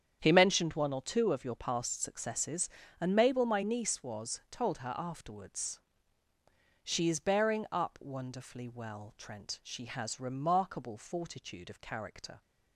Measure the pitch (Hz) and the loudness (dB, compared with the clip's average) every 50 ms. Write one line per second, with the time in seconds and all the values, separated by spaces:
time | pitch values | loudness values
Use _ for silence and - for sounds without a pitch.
0 | _ _ _ _ - 156 170 185 185 196 - - 170 160 - 160 147 143 135 131 | _ _ _ _ 6 8 10 10 10 8 6 2 0 0 0 0 0 0 0 -4
1 | - - - 233 233 202 147 123 - 127 117 _ - - 123 117 - - - - | -6 0 2 2 4 4 2 0 0 -6 -6 _ -2 -2 -2 0 -2 -4 -4 -4
2 | - - - - - 120 113 - - 120 143 175 - - - - - - - - | -6 -8 -6 -8 -8 -6 -4 -4 -4 -4 -2 -4 -4 -6 -6 -18 -20 -20 -8 -2
3 | 170 180 196 214 233 269 269 254 240 233 214 202 196 208 233 247 220 - - - | 0 4 6 8 8 8 6 4 2 2 2 0 2 0 -2 0 0 -2 -4 -4
4 | - 127 110 107 113 117 - - _ _ - - 247 208 156 - 127 123 - - | -4 -8 -6 -6 -6 -8 -8 -10 _ _ -6 -2 0 0 0 -2 -4 -6 -4 -4
5 | 170 175 170 - - - 107 104 98 - _ - - - - - _ _ _ _ | -6 -6 -8 -10 -12 -14 -12 -12 -14 -10 _ -6 -6 -6 -8 -10 _ _ _ _
6 | _ _ _ _ _ _ _ _ _ _ _ _ _ _ _ _ _ - - - | _ _ _ _ _ _ _ _ _ _ _ _ _ _ _ _ _ -4 0 2
7 | 170 165 165 - _ 196 196 208 220 220 220 214 214 - - 180 160 - _ - | 2 2 2 2 _ 2 4 4 4 4 2 0 -2 -2 -2 -2 -2 -2 _ -12
8 | - 139 135 135 127 127 127 127 123 - - 127 123 120 117 120 117 110 107 104 | -12 -8 -8 -6 -6 -8 -10 -12 -14 -12 -12 -10 -10 -10 -8 -8 -10 -8 -8 -10
9 | 104 107 - - - - 110 104 92 - - - _ - - - 123 117 - 135 | -12 -14 -16 -18 -14 -14 -14 -12 -10 -10 -10 -10 _ -12 -10 -10 -10 -8 -6 -6
10 | 113 107 - - 131 127 131 135 143 165 180 185 190 - - 165 127 123 104 117 | -4 -6 -6 -6 -6 -6 -4 -2 2 4 4 4 2 0 -6 -8 -8 -8 -10 -10
11 | - - - 175 170 165 - - _ - - 87 87 - 104 - - - 127 113 | -10 -4 -4 -4 -4 -4 -10 -12 _ -12 -12 -12 -12 -14 -14 -14 -8 -6 -6 -6
12 | 104 87 _ - - - - - _ _ _ _ _ _ _ | -6 -8 _ -12 -14 -14 -14 -18 _ _ _ _ _ _ _